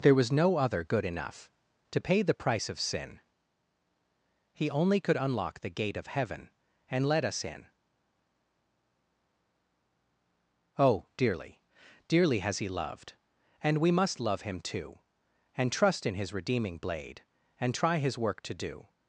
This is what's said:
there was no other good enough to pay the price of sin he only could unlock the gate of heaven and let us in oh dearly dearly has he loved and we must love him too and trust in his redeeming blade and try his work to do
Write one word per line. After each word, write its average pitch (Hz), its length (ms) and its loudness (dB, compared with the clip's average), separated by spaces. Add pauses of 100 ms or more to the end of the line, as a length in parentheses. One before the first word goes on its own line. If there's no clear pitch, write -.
there 143 140 8
was 127 160 2
no 165 260 2
other 110 260 0
good 98 220 0
enough 85 460 -8 (400)
to - 100 -2
pay 190 220 2
the 170 100 2
price - 380 -2
of 90 100 -10
sin - 400 -6 (1300)
he 151 160 -2
only 175 280 2
could 165 200 2
unlock 123 420 -2
the - 80 -8
gate 101 300 -4
of 85 80 -10
heaven 87 420 -6 (420)
and 131 160 0
let 151 180 0
us 104 200 -4
in - 220 -10 (3000)
oh 123 260 6 (140)
dearly 87 420 -2 (480)
dearly 165 300 4
has 98 200 -2
he 104 100 -4
loved 87 460 -6 (480)
and 156 160 2
we 170 140 4
must 180 280 0
love 104 220 0
him 92 180 -6
too - 380 -8 (560)
and 127 160 0
trust - 360 2
in 110 80 0
his 95 180 -4
redeeming 101 460 -2
blade 82 440 -6 (380)
and 123 140 0
try 170 240 0
his 135 180 -2
work 113 280 -2
to 107 100 -8
do 80 320 -8 (220)